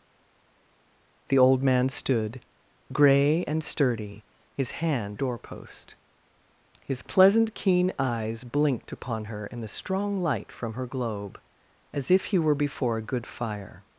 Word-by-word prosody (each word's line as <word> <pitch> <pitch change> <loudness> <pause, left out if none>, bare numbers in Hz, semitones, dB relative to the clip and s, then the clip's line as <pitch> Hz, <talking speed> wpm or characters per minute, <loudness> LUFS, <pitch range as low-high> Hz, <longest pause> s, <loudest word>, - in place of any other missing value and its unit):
The 135 - +4
old 130 0 +6
man 130 -1 +3
stood, 120 -2 -1 0.5
grey 145 +3 +5
and 155 +1 -2
sturdy, 110 -8 -1 0.3
his 135 -3 -3
hand 120 -11 -2
doorpost. 120 +1 -6 0.9
His 135 -2 -4
pleasant 215 +4 +5
keen 180 -1 +2
eyes 115 -3 -2
blinked 140 0 0
upon 110 -3 -5
her 105 -1 -7
in 120 +2 -8
the 110 - -6
strong 195 - -2
light 170 -4 -2
from 115 -2 -6
her 130 +2 -5
globe 110 -6 -5 0.5
as 140 +2 -2
if 185 +1 +5
he 190 - +2
were 155 -2 +3
before 140 -5 -1
a 110 - -4
good 120 +1 -4
fire. 105 -4 -7
130 Hz, 135 wpm, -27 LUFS, 115-150 Hz, 0.9 s, old